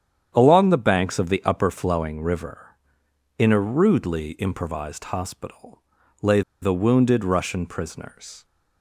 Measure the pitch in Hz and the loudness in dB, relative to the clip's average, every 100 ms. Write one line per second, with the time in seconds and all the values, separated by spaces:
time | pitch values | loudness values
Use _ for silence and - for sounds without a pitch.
0 | _ _ _ - 131 175 196 160 107 92 | _ _ _ 4 6 6 6 2 2 0
1 | 92 - 87 95 - 92 95 - 92 85 | 0 -2 -2 0 0 0 -2 -2 -2 -2
2 | 80 78 80 85 80 - - _ _ _ | -4 -6 -4 -4 -6 -16 -20 _ _ _
3 | _ _ _ - 110 107 101 135 214 147 | _ _ _ 0 2 2 0 0 2 2
4 | 90 80 76 76 98 85 82 78 76 - | -2 -6 -6 -6 -6 -6 -8 -6 -10 -12
5 | - 95 90 - - - - _ _ _ | -8 -8 -8 -12 -16 -16 -20 _ _ _
6 | _ _ 101 104 95 _ 98 92 110 127 | _ _ 2 2 0 _ -2 0 2 4
7 | 123 120 95 90 - 92 85 - 80 - | 4 2 2 -2 -2 -8 -8 -8 -10 -12
8 | - _ - - _ _ _ _ | -18 _ -20 -20 _ _ _ _